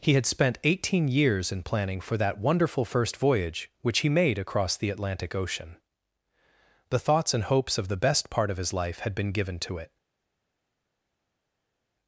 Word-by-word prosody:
He 150 -4 +5
had 135 -3 +3
spent 130 -2 +3
eighteen 170 +1 +2
years 130 - +2
in 95 - -5
planning 95 0 -3
for 115 +7 -3
that 100 -1 -1
wonderful 145 - +1
first 120 -2 -1
voyage 100 - 0
which 120 - +3
he 150 - +2
made 150 - +3
across 95 -1 -1
the 110 - -3
Atlantic 95 -3 -5
Ocean. 85 -3 -5 1.1
The 125 - +1
thoughts 150 +2 +3
and 115 - 0
hopes 135 +2 +1
of 110 -5 -3
the 100 -2 -5
best 145 - +3
part 110 -3 0
of 100 - -4
his 95 -1 -2
life 85 -1 -4
had 115 - -4
been 100 +1 -3
given 95 -3 -3
to 90 +1 -5
it. 80 - -13
105 Hz, 175 wpm, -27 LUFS, 95-135 Hz, 1.1 s, He